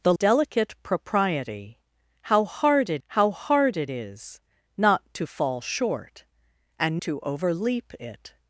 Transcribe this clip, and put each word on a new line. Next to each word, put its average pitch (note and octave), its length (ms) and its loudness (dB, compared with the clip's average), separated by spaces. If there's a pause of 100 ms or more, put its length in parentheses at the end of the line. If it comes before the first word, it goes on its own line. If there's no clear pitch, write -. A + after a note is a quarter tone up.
The F3+ 160 4
delicate A3+ 640 2
propriety; C#3 960 -2 (420)
how G#3+ 240 2
hard C#4+ 440 2
it D3+ 180 -2
how G#3 240 2
hard C4+ 460 2
it C#3+ 140 -4
is, A2 500 -10 (360)
not G3+ 260 4 (120)
to D#3+ 120 -4
fall C3 340 -2
short, - 640 -6 (540)
and D#3+ 240 -2
to D3 200 -4
overleap F3+ 760 -4
it! - 340 -16 (160)